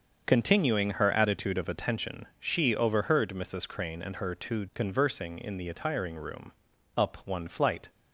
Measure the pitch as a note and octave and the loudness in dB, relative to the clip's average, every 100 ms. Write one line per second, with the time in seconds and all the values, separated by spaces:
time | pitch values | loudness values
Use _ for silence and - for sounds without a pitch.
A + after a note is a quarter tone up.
0 | _ _ - B2 - G3+ D3 G#2+ G2+ G2+ | _ _ 4 4 6 4 4 2 2 2
1 | G2+ G#2+ G#2 G2 G2+ F#2+ F2+ - - A2+ | 4 6 4 2 0 -2 -2 -2 -2 -2
2 | - - - _ - - C#3 A2+ A#2 G#2+ | -4 -10 -14 _ -4 0 2 4 4 2
3 | - D#3 G#2 F#2+ F2+ F#2 - - E2+ E2 | 2 2 2 -4 -4 -4 -6 -4 -4 -4
4 | F#2 F#2 F#2+ F2+ - A2+ G2 - G#2 G2+ | -6 -4 -6 -6 -4 -4 -4 -2 -2 2
5 | C#3 - E2+ E2+ - F#2+ F2 E2 D3+ C#3+ | 0 0 -6 -6 -6 -6 -6 -4 -4 -2
6 | F2+ D#2+ D2+ - - _ _ _ _ - | -4 -6 -8 -8 -14 _ _ _ _ 0
7 | G#2 - - F2+ E2 - C3+ F2 - _ | 0 -2 -6 -4 -4 0 0 0 -10 _
8 | _ | _